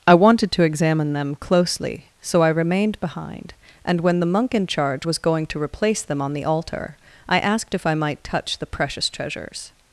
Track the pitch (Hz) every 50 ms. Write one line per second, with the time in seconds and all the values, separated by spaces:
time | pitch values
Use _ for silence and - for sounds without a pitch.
0 | _ 175 175 170 196 220 233 226 220 185 - - 170 160 156 147 170 160 156 156
1 | 151 147 147 143 143 143 143 - - - 185 175 180 175 - - - 120 117 -
2 | - _ _ _ - - - 175 165 160 156 165 165 170 180 190 208 214 208 -
3 | - 160 - 160 160 156 - - - - - _ _ - - _ _ - 180 170
4 | 165 180 175 175 170 170 180 208 247 254 - 220 190 - - - 143 139 135 143
5 | - 165 160 - - 165 160 160 160 156 - 151 151 143 - - 214 214 214 -
6 | - - 147 143 139 139 147 147 - - 160 160 165 - - - - - 151 _
7 | _ - - - - - 185 180 - 202 208 220 - _ - 180 - 165 156 156
8 | 156 151 131 - _ - - 151 - - - - 151 _ - - 156 139 - -
9 | - - - - 135 147 - - 80 - - - - - _ _ _ _